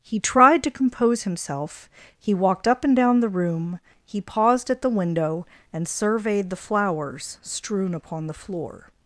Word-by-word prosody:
He 220 - -5
tried 260 - +7
to 300 - -1
compose 245 -3 +1
himself. 155 -6 -7 0.3
He 210 - -1
walked 190 +1 +1
up 250 +3 +3
and 275 -3 +4
down 245 -1 +5
the 230 -1 +1
room; 175 -2 -3 0.2
he 205 - -7
paused 235 +6 +1
at 255 -1 -1
the 260 - +1
window 170 -5 -2 0.3
and 165 0 -6
surveyed 210 +1 -1
the 185 0 -9
flowers 160 - -3
strewn 190 -4 -4
upon 160 0 -9
the 155 - -9
floor. 175 -7 -11
195 Hz, 165 wpm, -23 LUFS, 170-235 Hz, 0.3 s, tried